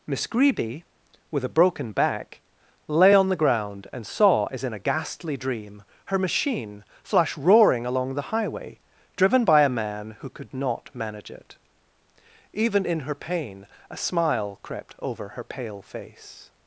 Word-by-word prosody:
Miss - - -2
Greeby, 225 - +1 0.5
with 145 -4 -2
a 130 - -2
broken 170 -8 +2
back, - - -2 0.5
lay 185 +6 +7
on 195 -1 +6
the 190 - +1
ground 105 - 0
and 120 -4 -8
saw 200 - +4
as 130 -1 -8
in 125 -4 -3
a 105 - -8
ghastly 155 - -3
dream 105 -6 -6 0.2
her 195 - 0
machine 185 - -2 0.2
flash 175 -5 +1
roaring 175 - +6
along 130 +1 -2
the 145 0 -3
highway 225 -1 -3 0.4
driven 220 +6 +4
by 155 -9 +6
a 145 - +5
man 105 -3 -5
who 135 - -9
could 140 +1 -14
not 130 -3 -4
manage 110 -3 -7
it. - - -16 1.0
Even 205 -2 +1
in 170 -2 -1
her 145 +1 -5
pain 145 - -6 0.2
a - - -11
smile 125 - -1
crept - - -10
over - - -6
her - - -9
pale 110 -7 -9
face. - - -14
140 Hz, 160 wpm, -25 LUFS, 110-180 Hz, 1.0 s, lay